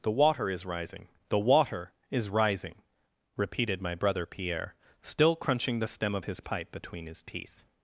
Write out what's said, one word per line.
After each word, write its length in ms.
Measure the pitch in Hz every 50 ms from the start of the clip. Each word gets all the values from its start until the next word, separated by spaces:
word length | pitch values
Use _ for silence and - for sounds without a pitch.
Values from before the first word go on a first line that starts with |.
| -
"The 80 | 110
water 380 | 107 127 147 156 151 - 113 98
is 160 | 95 85 90
rising; 440 | 92 87 85 85 82 - - - - _ _ _ _
the 100 | 104 104
water 540 | 104 117 135 156 147 - 113 90 90 - _ _ _ _
is 200 | - 127 107 101
rising!" 520 | 98 110 110 107 101 95 - 82 - - _ _ _ _ _ _ _ _ _ _ _
repeated 440 | - 101 - - - 117 104 98 92
my 140 | 95 87 87
brother 300 | 85 - 101 95 92 85
Pierre, 500 | - - - 92 87 85 82 90 - - _ _ - _ _
still 340 | - - - - 151 165 165
crunching 440 | - - - 127 117 - 135 120 113
the 80 | 113
stem 280 | - - - 107 104 101
of 100 | 98 87
his 160 | - 92 -
pipe 320 | _ - 107 90 82 _
between 360 | - - - - - 87 82
his 160 | 80 80 - -
teeth. 400 | - - 85 82 - - - _ _ _ _